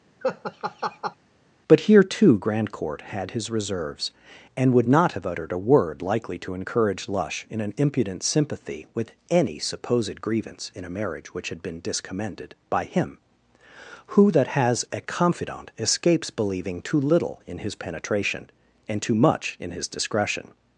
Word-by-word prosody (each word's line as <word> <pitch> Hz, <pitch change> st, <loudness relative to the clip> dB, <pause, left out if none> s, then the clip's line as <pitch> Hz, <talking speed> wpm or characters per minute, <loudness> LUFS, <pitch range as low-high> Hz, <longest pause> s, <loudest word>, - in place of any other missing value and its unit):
But 155 Hz, -, +9 dB
here 210 Hz, -2 st, +9 dB
too 190 Hz, -, +6 dB
Grandcourt 110 Hz, +1 st, -3 dB
had -, -, -8 dB
his 115 Hz, -1 st, -4 dB
reserves, 100 Hz, -10 st, -4 dB, 0.4 s
and 130 Hz, 0 st, +4 dB
would 125 Hz, -1 st, +5 dB
not 160 Hz, +7 st, +6 dB
have -, -, -8 dB
uttered 85 Hz, -1 st, -6 dB
a 90 Hz, -, -2 dB
word 95 Hz, -, +3 dB
likely 90 Hz, -, -3 dB
to 95 Hz, -, -8 dB
encourage 100 Hz, +2 st, -1 dB
Lush -, -, -3 dB
in 110 Hz, -, -5 dB
an 105 Hz, 0 st, -5 dB
impudent 130 Hz, -11 st, 0 dB
sympathy 155 Hz, -3 st, -1 dB
with 115 Hz, 0 st, -5 dB, 0.2 s
any 170 Hz, -, +2 dB
supposed 120 Hz, +6 st, -2 dB
grievance 110 Hz, 0 st, -4 dB
in 90 Hz, -, -11 dB
a 90 Hz, -, -12 dB
marriage 105 Hz, +4 st, -7 dB
which -, -, -6 dB
had 80 Hz, -, -11 dB
been 85 Hz, -, -9 dB
discommended 100 Hz, +5 st, -6 dB, 0.2 s
by -, -, +1 dB
him. -, -, -2 dB, 0.9 s
Who 205 Hz, 0 st, +7 dB
that 125 Hz, -, +4 dB
has 120 Hz, -1 st, +2 dB
a -, -, -4 dB
confidant 175 Hz, -1 st, -2 dB
escapes 170 Hz, -2 st, +3 dB
believing 95 Hz, -4 st, -4 dB
too 155 Hz, -, +1 dB
little 160 Hz, +5 st, +1 dB
in -, -, -11 dB
his -, -, -6 dB
penetration, 100 Hz, -2 st, -3 dB, 0.4 s
and 105 Hz, -1 st, -4 dB
too 115 Hz, -, +1 dB
much -, -, +3 dB
in -, -, -9 dB
his -, -, -5 dB
discretion? -, -, -2 dB
110 Hz, 155 wpm, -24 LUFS, 95-145 Hz, 0.9 s, But